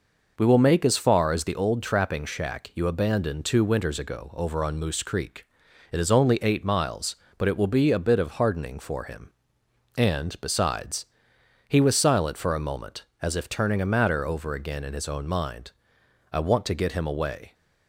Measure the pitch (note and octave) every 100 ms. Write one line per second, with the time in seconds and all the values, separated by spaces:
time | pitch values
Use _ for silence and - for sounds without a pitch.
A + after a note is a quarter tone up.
0 | _ _ _ - A2 B2 C3+ F3 C3 -
1 | - G2 D#2+ E2+ F2+ F2 G2+ A#2 - G#2
2 | F#2+ D2+ D2+ - C#2+ - - - F2 E2+
3 | G#2 G#2+ D#2 D2+ - A#2+ G#2 A2 E2+ D2
4 | C#2 A#1+ G#1 - E2+ D#2 D2+ D2+ D#2+ -
5 | - G2 - - _ _ _ - - E2
6 | E2+ A#2 C3+ A#2 A2 G#2 G2 G2 C#2+ G#1+
7 | - - _ _ G2 F#2+ G2 C3 C#3+ G#2
8 | F2 A2+ D#2+ - A#2 E2 B1+ C2+ - C#2
9 | A#1+ A1 - _ _ _ _ _ _ -
10 | A2+ D2 E2 - - - F2 A1 - -
11 | - _ _ _ _ _ _ C#3 C#3 -
12 | D3+ A#2+ D2+ - F2+ D#2+ D2 C2+ A1 -
13 | _ _ F2 E2+ - - G#2+ G2+ F#2+ A2+
14 | A2 D2+ C#2+ D#2+ D#2 C#2+ C#2+ C#2+ C#2 C#2+
15 | D2 D2 C#2+ F2+ D2 A#1 - _ _ _
16 | _ _ _ D#2 D#2+ A#2 - E2+ F2+ F#2
17 | D#2 D2 D2+ - - _ _ _